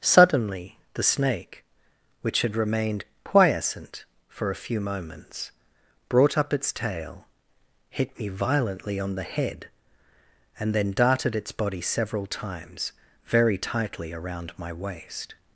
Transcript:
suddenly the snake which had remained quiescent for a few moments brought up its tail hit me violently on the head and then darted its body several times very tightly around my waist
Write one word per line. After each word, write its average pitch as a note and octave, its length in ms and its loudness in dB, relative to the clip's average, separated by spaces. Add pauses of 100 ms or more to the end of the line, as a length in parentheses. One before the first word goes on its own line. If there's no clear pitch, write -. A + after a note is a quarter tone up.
suddenly A2 760 6 (160)
the A#2 80 -2
snake - 600 -2 (600)
which - 180 -2
had G#2+ 140 -2
remained A2 500 0 (180)
quiescent - 800 2 (220)
for - 220 -4
a F#2+ 120 -4
few A2 200 -4
moments G2 720 -8 (580)
brought C3+ 300 6
up - 140 0
its - 200 -2
tail E2 540 -6 (600)
hit - 300 -4
me G#2 100 -4
violently G2+ 720 0
on G2 140 -2
the F#2 160 -6
head A2+ 380 -4 (920)
and A2 140 0
then G2+ 180 2
darted B2 440 2
its G#2+ 160 -4
body F#2+ 300 -2
several G#2+ 440 -2
times E2+ 680 -8 (340)
very A#2 320 4
tightly G#2 520 -4
around E2+ 460 -8
my E2+ 160 -6
waist F2 600 -10 (200)